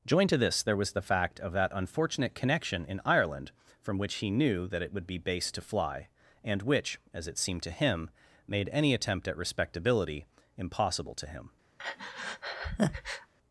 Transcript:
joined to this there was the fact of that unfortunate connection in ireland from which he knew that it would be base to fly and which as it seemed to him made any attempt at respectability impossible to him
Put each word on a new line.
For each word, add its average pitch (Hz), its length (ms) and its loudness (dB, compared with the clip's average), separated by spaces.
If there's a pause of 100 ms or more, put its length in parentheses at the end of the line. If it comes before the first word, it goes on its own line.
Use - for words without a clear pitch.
joined 180 280 6
to 170 60 6
this 107 260 4
there 107 140 4
was 101 160 0
the 98 80 0
fact 90 380 2
of 92 140 -4
that 95 200 2
unfortunate 123 600 0
connection 127 520 0
in 95 200 -4
ireland 82 460 2 (300)
from 98 180 -2
which 101 160 0
he 104 160 0
knew 104 360 4
that 90 140 -2
it 80 120 -4
would 95 120 -4
be 90 140 -4
base 90 320 -2
to - 100 -8
fly 78 460 -2 (360)
and 101 200 0
which 127 340 0 (160)
as 85 140 -6
it - 100 -8
seemed 87 260 -2
to 87 80 -6
him 87 380 0 (380)
made 101 240 0
any 143 240 4
attempt 98 320 -2
at 92 100 -2
respectability 85 880 0 (320)
impossible 87 580 -2
to - 120 -8
him 67 240 -12 (2000)